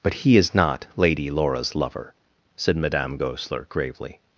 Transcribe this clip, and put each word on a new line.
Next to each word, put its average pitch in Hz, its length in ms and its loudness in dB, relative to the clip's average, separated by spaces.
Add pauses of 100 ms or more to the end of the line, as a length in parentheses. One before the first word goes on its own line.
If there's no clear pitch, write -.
"But 101 120 2
he 127 220 6
is - 180 4
not 78 400 2
Lady 78 340 2
Laura's 71 460 -4
lover," - 380 -6 (420)
said 85 220 0
Madame 71 400 -4
Goesler, 65 540 -6
gravely. 64 520 -8 (160)